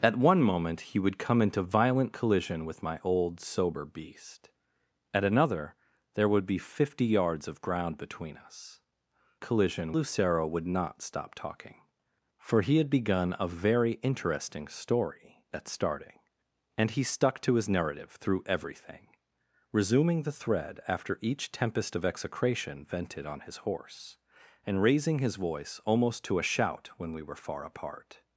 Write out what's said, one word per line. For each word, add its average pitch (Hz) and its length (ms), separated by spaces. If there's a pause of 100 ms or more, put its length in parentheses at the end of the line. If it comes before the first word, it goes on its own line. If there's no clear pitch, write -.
At 113 120
one 160 260
moment 85 400
he - 180
would 95 200
come 120 240
into 101 180
violent 117 500
collision 92 540
with 80 160
my 80 220
old 87 360
sober 78 460
beast, - 640 (640)
at 98 100
another 101 520 (400)
there 104 120
would 101 200
be 95 100
fifty - 480
yards 87 420
of 78 140
ground 87 380
between - 360
us; - 460 (580)
collision 92 540
Lucero 87 560
would 82 180
not 90 360
stop - 320
talking, - 480 (560)
for 113 240
he 139 160
had 151 120
begun 95 480
a 98 80
very 107 500
interesting 78 720
story - 840
at - 160
starting, - 520 (580)
and 110 140
he 131 120
stuck - 380
to 123 140
his 104 120
narrative 82 440
through - 340
everything, - 640 (680)
resuming 135 480
the 143 100
thread 90 560
after 92 360
each 127 280
tempest - 460
of 85 80
execration 87 800
vented 85 420
on 76 140
his - 180
horse, - 580 (480)
and 98 160
raising 143 380
his 127 160
voice 82 500
almost 117 400
to 98 140
a 82 100
shout - 500
when 82 140
we 80 100
were 76 200
far 73 220
apart. - 560 (160)